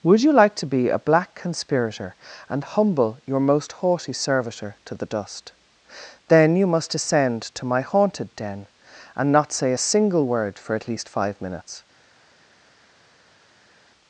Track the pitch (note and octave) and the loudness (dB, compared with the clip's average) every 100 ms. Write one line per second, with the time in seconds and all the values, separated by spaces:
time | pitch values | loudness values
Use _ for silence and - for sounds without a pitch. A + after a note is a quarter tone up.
0 | D#3+ A3 C#4+ C#4 G#3 - C3+ C3+ B2 A2 | 6 4 6 6 4 2 -4 0 0 0
1 | - D#3+ F#3 - F3 E3 - C3+ A#2 - | 2 2 0 -10 -10 -8 -4 -2 -2 -6
2 | F#2+ - - - - C3+ C#3 - G#3+ D3+ | -12 -14 -20 -20 -8 -8 -2 0 2 2
3 | A2+ A#2+ - C3+ C#3 D3 - - F3+ F3 | 0 -2 -4 0 2 2 0 -4 -2 -2
4 | - B2+ - C3+ A#2 - G#2 - - A#2 | -4 -8 -2 -2 -2 -10 -14 -14 -14 -10
5 | G2 A2 G2 - - _ _ _ _ - | -6 -6 -6 -14 -18 _ _ _ _ -20
6 | - - - D#3+ D#3 F3 F#3+ E3 - D#3 | -20 -20 4 6 6 4 2 0 -2 -6
7 | - D#3 C3+ A#2 - - B2+ B2+ C3 G3+ | 0 2 2 -2 -8 -10 -2 -2 0 0
8 | G3+ - A2 - G#2+ G2+ G2+ _ - - | 0 -2 -12 -8 -10 -10 -14 _ -20 -20
9 | - - C#3 D3 D3 - C3 B2+ - G#3 | -14 -2 4 4 2 -4 -2 -2 0 2
10 | G#3+ F3 C3 A#2+ G#2 - - A2 - A2+ | 2 2 0 0 -2 -6 -6 -6 -4 -8
11 | - A#2+ G2+ G2+ F#2 E2+ - - _ _ | -6 -4 -4 -4 -8 -10 -12 -20 _ _
12 | _ _ _ _ _ _ _ _ _ _ | _ _ _ _ _ _ _ _ _ _
13 | _ _ _ _ _ _ _ _ _ _ | _ _ _ _ _ _ _ _ _ _